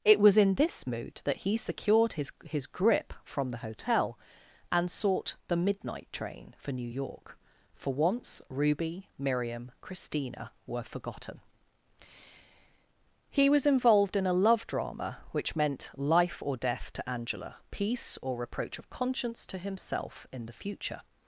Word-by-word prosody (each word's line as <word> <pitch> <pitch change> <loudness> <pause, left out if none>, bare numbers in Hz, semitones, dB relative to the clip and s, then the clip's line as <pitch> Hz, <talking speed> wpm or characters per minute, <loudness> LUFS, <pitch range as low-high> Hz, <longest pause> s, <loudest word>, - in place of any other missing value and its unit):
It 210 0 +8
was 205 0 +8
in 195 -2 +6
this 300 - +5
mood 115 -1 -5
that 140 - 0
he 200 +4 -1
secured 225 0 +3
his 145 -3 -3
his 150 -4 0
grip 205 +9 +1
from 135 -3 -4
the 120 0 -8
hotel 110 -1 -1 0.5
and 175 0 +2
sought 195 +1 +1
the 175 - +1
midnight 195 +4 -2
train - - -8
for 140 - -7
New 125 -2 -5
York. 135 +3 -8 0.4
For 135 - -4
once 175 - +1
Ruby, 150 +7 -1
Miriam, 125 -3 -3
Christina, 150 -7 -2 0.2
were - - -4
forgotten. - - -9 1.9
He 280 -1 +5
was 290 0 +5
involved 230 -8 +5
in 195 -1 +1
a 185 - +2
love 220 +5 +4
drama - - -5
which - - -1
meant 150 -3 0
life 165 +5 +2
or 140 -2 -3
death 120 0 -3
to - - -6
Angela, 120 -2 -5
peace 215 +5 +4
or 130 -2 -4
reproach 120 0 -5
of - - -18
conscience 250 -2 -2
to 190 - -6
himself 195 +1 -2
in 125 -3 -8
the 115 - -14
future. 205 0 -6
175 Hz, 150 wpm, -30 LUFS, 130-205 Hz, 1.9 s, It